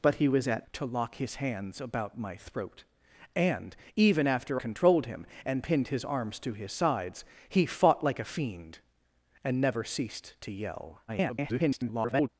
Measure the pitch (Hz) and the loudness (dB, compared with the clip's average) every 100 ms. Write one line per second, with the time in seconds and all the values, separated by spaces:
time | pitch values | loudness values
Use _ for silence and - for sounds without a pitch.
0 | 147 135 143 135 127 113 - - 131 120 | 4 4 4 4 2 -2 -4 -8 -4 -2
1 | 117 - 127 - 139 101 98 - 127 120 | -4 -4 -8 -4 -4 -4 -8 -8 -6 -4
2 | 104 117 101 90 - 110 92 - - _ | -6 -6 -8 -10 -10 -8 -8 -10 -20 _
3 | _ - - - 180 110 92 - - - | _ -20 -6 0 0 0 -8 -16 -6 4
4 | 214 156 143 127 - 127 117 107 175 170 | 6 6 2 2 0 -4 -4 6 6 6
5 | 123 104 - - 147 135 - 156 123 131 | 2 -8 -12 -8 -4 -4 2 0 2 -2
6 | - 139 110 - 127 104 98 - 170 117 | -2 -4 -4 -6 -8 -6 -8 -2 0 0
7 | 90 - - - - 190 165 - 175 - | -4 -10 -18 -20 0 2 2 6 6 6
8 | 143 127 110 - 135 87 82 82 _ _ | 0 -2 -6 -4 -4 -6 -14 -18 _ _
9 | _ _ _ _ 139 127 135 117 110 - | _ _ _ _ -2 2 2 0 -4 -4
10 | 113 - - - - 98 104 - 80 - | -6 -8 -16 -14 -12 -8 -6 -8 -12 -16
11 | - 113 170 117 143 120 160 131 120 113 | -6 -2 -2 -2 -4 0 0 0 -2 -2
12 | 113 135 143 | 0 0 0